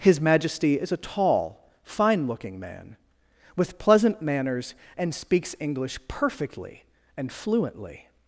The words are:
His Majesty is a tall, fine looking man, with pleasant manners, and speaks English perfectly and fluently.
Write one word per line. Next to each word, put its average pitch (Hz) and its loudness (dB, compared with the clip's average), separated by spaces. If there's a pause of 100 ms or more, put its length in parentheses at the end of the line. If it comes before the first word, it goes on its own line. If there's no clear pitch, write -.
His 180 6
Majesty 156 2
is - -4
a 180 -2
tall, 107 0 (200)
fine 208 0
looking 110 -6
man, 92 -14 (600)
with - -2
pleasant 214 4
manners, 135 -2 (240)
and 170 -2
speaks - -2
English 135 -4
perfectly - -6 (300)
and 131 -6
fluently. 131 -4 (180)